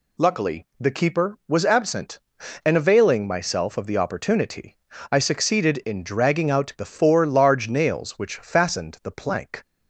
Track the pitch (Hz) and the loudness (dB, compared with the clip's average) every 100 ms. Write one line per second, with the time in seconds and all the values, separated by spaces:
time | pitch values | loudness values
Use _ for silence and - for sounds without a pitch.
0 | _ - 170 175 95 80 - _ 131 135 | _ 0 0 2 -4 -4 -12 _ -4 0
1 | 170 170 185 208 - 196 190 226 214 104 | 0 0 -4 -6 -2 0 2 2 0 -8
2 | - - _ _ - - 156 165 156 214 | -10 -16 _ _ -18 -2 2 2 4 6
3 | 214 117 101 90 - 92 92 - 101 101 | 6 2 0 -6 -4 -2 -2 -4 -2 -2
4 | 90 87 - 214 120 - - _ _ - | -2 -4 -2 0 -2 -8 -18 _ _ -20
5 | - 139 - 151 - 214 156 147 - 98 | -2 0 0 -2 0 0 0 -2 -6 -8
6 | 87 101 127 151 156 139 139 - 101 - | -6 0 0 0 0 0 -2 -10 -12 0
7 | 156 160 160 135 139 135 113 127 156 76 | 4 4 4 4 4 4 0 0 0 -2
8 | - - 101 - - 170 175 - 80 - | -8 -10 -10 -10 0 2 2 -2 -10 -12
9 | 107 - - - 69 - _ _ | -14 -10 -6 -6 -8 -16 _ _